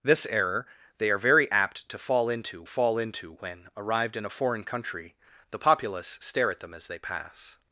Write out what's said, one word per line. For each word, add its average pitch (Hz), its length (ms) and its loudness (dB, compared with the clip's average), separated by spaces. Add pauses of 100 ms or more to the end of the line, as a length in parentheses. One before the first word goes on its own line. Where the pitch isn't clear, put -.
This 151 240 4
error 104 400 0 (300)
they 107 120 2
are 101 100 4
very 135 320 6
apt 101 380 2
to - 80 -8
fall 120 320 2
into 110 360 -6
fall 117 340 2
into 113 380 -6
when, 87 420 -12
arrived 110 400 0
in 107 80 -4
a 101 60 -4
foreign 117 340 -2
country, 90 500 -8 (360)
the - 80 -8
populace 107 600 0
stare 123 320 0
at 90 100 -6
them 85 140 -12
as 80 140 -16
they 85 100 -8
pass. - 600 -10 (140)